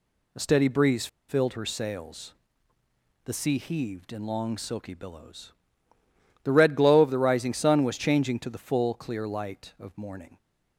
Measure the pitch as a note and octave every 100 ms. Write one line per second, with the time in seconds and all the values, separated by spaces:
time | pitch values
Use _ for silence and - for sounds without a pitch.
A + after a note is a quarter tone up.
0 | _ _ _ - - C#3+ C#3 B2+ C#3+ A#2+
1 | - _ _ C#3 B2+ A2+ G#2 - G#2+ G2
2 | D#2+ - - _ _ _ _ _ _ _
3 | _ _ - A#2 D3+ C3+ - E3 A#2 F2+
4 | - A2+ G#2+ A2 A2+ A2 - A2 - F2
5 | F#2+ D#2+ A#2+ - - _ _ _ _ _
6 | _ _ _ _ - C#3 D#3+ C#3 C#3+ D3+
7 | D3 C3 C3 B2+ B2 - D3+ D3+ B2+ -
8 | - D3 C3 A#2+ B2+ A#2 - C3 A#2+ A2+
9 | - A2 A2 G#2 G#2 G2 - _ G#2 G2
10 | G#2 F#2+ E2 - _ _ _